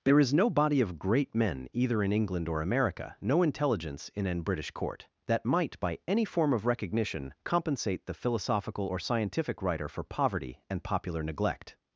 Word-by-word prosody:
There 140 +2 +8
is 140 -2 +5
no 190 +11 +6
body 150 - +4
of 90 -8 -1
great 110 - +1
men 90 - 0
either 120 -3 +2
in 100 -1 +1
England 95 -6 0
or 80 -1 -1
America, - - 0
no 160 +7 +3
intelligence 115 - 0
in 100 -1 -1
an 85 -2 -2
British - - -2
Court, - - -6 0.2
that - - +1
might - - +1
by - - -1
any 220 +5 +3
form 160 -8 +2
of 115 -1 -1
recognition 105 - -1
compensate 145 - 0
the - - -5
philosophical 105 -4 -1
or 95 -1 -2
scientific 115 +4 -1
writer 80 -5 -1
for - - -7
poverty 60 -2 -2
and - - -4
popular 80 -3 -2
neglect. 80 -1 -3
110 Hz, 180 wpm, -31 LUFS, 90-140 Hz, 0.2 s, There